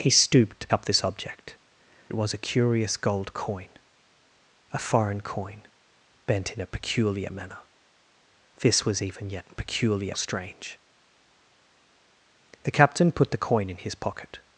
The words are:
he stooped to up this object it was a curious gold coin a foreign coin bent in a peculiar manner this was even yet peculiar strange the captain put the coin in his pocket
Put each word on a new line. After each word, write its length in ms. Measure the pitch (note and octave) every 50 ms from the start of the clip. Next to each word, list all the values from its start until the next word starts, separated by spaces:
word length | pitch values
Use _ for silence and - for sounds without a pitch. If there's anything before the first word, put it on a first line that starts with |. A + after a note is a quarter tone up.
he 80 | - C#3
stooped 500 | - - - - - C3+ A2+ - - _
to 60 | - -
up 120 | A2+ - -
this 200 | - G2 - -
object 520 | F#2+ F#2+ - - - - - _ - - _ _ _ _ _ _ _ _ - _
it 80 | _ -
was 180 | A2 G#2+ G#2+
a 60 | - G#2
curious 580 | - - - C3 A#2+ A#2+ A#2 A2+ A2 G2+ -
gold 360 | - - A2 G2+ G2 G2 -
coin 360 | _ - - - G2+ F#2 F#2 - - - _ _ _ _ _ _ _ _ _ _ _ _ _ _ _ _ _ _
a 60 | - C#3
foreign 420 | - - - A#2 G#2+ G#2 G2+ G#2
coin 400 | - - - G#2+ F#2+ F#2+ G2+ G#2+ - - _ _ _ _ _ _ _ _ _ _ _
bent 260 | - A2 G2 F#2 -
in 60 | - G#2+
a 60 | F#2
peculiar 640 | - - - - - - B2+ A2 G#2 G2 G2 F#2 -
manner 300 | F#2+ F#2+ F#2+ F#2 - - - _ _ _ _ _ _ _ _ _ _ _ _ _ _ _ _ _ _ -
this 260 | - B2 - - -
was 160 | A2+ G2+ -
even 260 | G2+ F#2+ - - G2+ G2+
yet 260 | G2+ F2 - _
peculiar 640 | - - - - - - A#2 A2+ G#2 G2 G2+ F#2+ -
strange 640 | - - - - F#2+ F2+ F#2 - - - - - _ _ _ _ _ _ _ _ _ _ _ _ _ _ _ _ _ _ _ _ _ _ _ _ _ _ _ _ _ _ _ _ _ _ _ - _ _
the 80 | D3
captain 400 | - - D3 - - - F3 E3+
put 220 | - - C#3 - -
the 40 |
coin 320 | - - - B2 A2 G2+ F#2+
in 100 | F2+ -
his 160 | - G#2+ -
pocket 440 | - - G#2+ - - - _ - - _ _ _